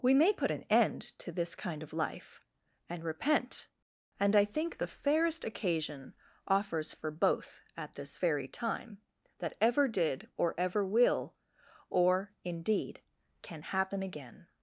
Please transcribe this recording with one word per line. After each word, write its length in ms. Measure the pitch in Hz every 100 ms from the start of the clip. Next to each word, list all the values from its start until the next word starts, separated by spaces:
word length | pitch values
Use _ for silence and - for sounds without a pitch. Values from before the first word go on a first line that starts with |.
We 120 | 247
may 180 | 269 349
put 180 | - 269
an 140 | 151 -
end 320 | 226 175 135 - -
to 120 | -
this 220 | 175 170
kind 300 | - 190 151
of 100 | 165
life, 500 | 160 156 180 - - _ _ _ _ _
and 140 | 170
repent; 640 | 165 - 285 294 - - - _ _ _ _ _
and 160 | 202
I 100 | 208
think 340 | 208 302 330 -
the 140 | 175
fairest 520 | - 277 311 330 -
occasion 720 | 226 - 196 165 156 139 135 - _ _ -
offers 440 | 196 208 160 151
for 200 | - 156
both, 500 | 156 190 - - - _ -
at 160 | 151
this 240 | - 143 -
very 300 | 175 147 135
time, 500 | - 233 165 - 196 _ _ _ _
that 180 | 175 -
ever 260 | 226 247 269
did, 400 | 208 156 135 - -
or 180 | 170 -
ever 260 | 180 208
will, 520 | 190 220 233 135 - _ _ _ - - _
or, 420 | 180 180 185 202 _
indeed, 580 | 180 170 170 208 135 - _ _ _ _
can 180 | - 151
happen 440 | - 190 190 196
again." 440 | 190 156 127 - 170 _